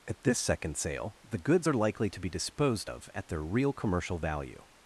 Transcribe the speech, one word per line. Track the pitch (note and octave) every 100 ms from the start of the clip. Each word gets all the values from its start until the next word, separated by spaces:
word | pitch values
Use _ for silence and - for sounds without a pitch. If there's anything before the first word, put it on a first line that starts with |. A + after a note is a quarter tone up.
| -
At | -
this | A#3 A#3+
second | - - E2 D2
sale | E2+ C2+ D#2 - -
the | G#2+
goods | G#2 F3 E3
are |
likely | B2+ G#2+ - G#2+
to | -
be | F#2
disposed | F2 - - D3 A2 -
of | A#1+ -
at | - -
their | D#2+
real | D#2 A2 C#3
commercial | - A2+ F2+ - F2
value. | D#2+ D2+ C2 G1+ - -